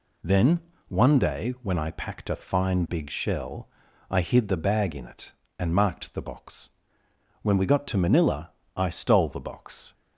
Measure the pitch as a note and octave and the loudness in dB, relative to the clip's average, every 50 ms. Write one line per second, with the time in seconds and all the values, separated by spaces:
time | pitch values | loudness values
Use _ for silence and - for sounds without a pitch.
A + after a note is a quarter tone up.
0 | _ _ _ _ - E2+ F#2+ G2 G2 D3 F3 E3+ - _ _ _ _ _ F#2 F2+ | _ _ _ _ 0 2 4 4 6 4 4 2 -2 _ _ _ _ _ 0 2
1 | A2+ C#3 D3+ B2+ F#2+ D#2 C#2+ C#2+ E2+ B2 B2 - - G2 F2+ E2 D#2 D#2+ - - | 4 4 4 4 2 0 -2 -2 -4 -6 -6 -6 -4 -2 -2 0 -2 -4 -6 -8
2 | - - G2 - - - E2 - - - - F#2 F#2 F#2 F#2 F#2 F2 - F2 E2 | -10 -10 -10 -10 -6 -6 -6 -6 -4 -2 -2 0 0 2 0 0 0 -2 -4 -6
3 | D2 C#2+ - - - G#2+ F#2 D2+ C2 B1+ C#2+ - - _ _ _ _ _ _ _ | -6 -6 -8 -6 -2 -2 -2 -2 -4 -6 -10 -12 -12 _ _ _ _ _ _ _
4 | _ _ F#2+ F#2 F2 - A#2+ B2 A2 F#2 F#2+ E2 D#2 F#2+ G#2+ A2 G#2 F2+ C#2+ C#2 | _ _ -2 -2 0 4 2 2 4 2 -4 0 0 0 2 2 0 -2 -4 -8
5 | A#1+ A#1+ - - - - _ _ _ _ _ - F2+ E2 E2+ F#2+ G#2 F#2+ E2+ - | -12 -12 -14 -16 -16 -16 _ _ _ _ _ -4 -2 0 2 2 2 0 -2 -6
6 | - - _ - C#2+ - B1 - _ - - - - - _ _ _ _ _ _ | -14 -8 _ -8 -8 -8 -12 -12 _ -18 -18 -18 -18 -20 _ _ _ _ _ _
7 | _ _ _ _ _ _ _ _ _ A2 G2+ F#2+ G2 F#2 C#3 C#3 - - - G2 | _ _ _ _ _ _ _ _ _ 2 2 2 4 2 2 0 0 -2 0 0
8 | F2 F2 A2 D#3+ F3 A#2 C#2+ D2 E2+ - _ _ _ _ _ - F#2 F#2 - - | 2 4 4 4 4 2 0 -2 -8 -14 _ _ _ _ _ -2 -2 -2 -2 -4
9 | - - A2+ G2 E2+ D2+ - C#2+ C2+ C2+ A1 - _ - - - - - _ _ | 2 4 4 4 4 2 -4 -8 -8 -8 -12 -12 _ -12 -12 -12 -12 -14 _ _
10 | _ _ _ | _ _ _